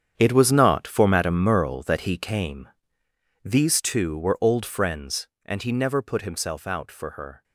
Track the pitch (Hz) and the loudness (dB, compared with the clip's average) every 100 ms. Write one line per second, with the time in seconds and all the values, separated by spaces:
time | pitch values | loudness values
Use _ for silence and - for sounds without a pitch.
0 | _ _ 117 127 123 143 120 76 - - | _ _ 4 6 6 6 4 4 -2 2
1 | 101 95 87 87 98 107 71 65 73 80 | 4 4 2 0 2 2 0 -6 -2 -2
2 | - 87 - 107 82 71 - _ _ _ | -2 -6 -6 -6 -6 -8 -18 _ _ _
3 | _ _ _ _ - 127 156 - - 117 | _ _ _ _ 0 2 2 0 -2 -2
4 | 85 76 87 - 113 120 113 - 95 76 | -2 -2 -2 2 2 0 -4 -4 -4 -4
5 | 69 - - _ - 101 120 120 131 139 | -8 -10 -10 _ -10 -8 -4 -2 -2 -2
6 | - 113 98 82 90 78 98 87 - - | -4 -6 -6 -8 -8 -8 -6 -8 -8 -12
7 | 78 - 69 67 _ | -12 -12 -16 -16 _